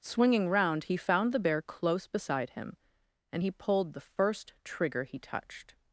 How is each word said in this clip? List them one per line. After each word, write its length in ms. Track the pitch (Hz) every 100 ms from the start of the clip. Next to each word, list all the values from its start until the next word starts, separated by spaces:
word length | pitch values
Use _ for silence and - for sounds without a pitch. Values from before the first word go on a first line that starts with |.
Swinging 460 | - - 247 233 180
round, 360 | 196 180 156
he 120 | - 180
found 340 | - 180 233
the 80 | 247
bear 220 | 175 156
close 460 | - - 170 175 -
beside 440 | 214 - 139 120
him, 240 | - 113 - _ _ _ _ _
and 120 | 170
he 100 | 190
pulled 440 | - - 196 170
the 60 | -
first 520 | - - 196 214 - _
trigger 400 | - - 160 127
he 160 | 131 135
touched. 560 | - 113 - - - _ _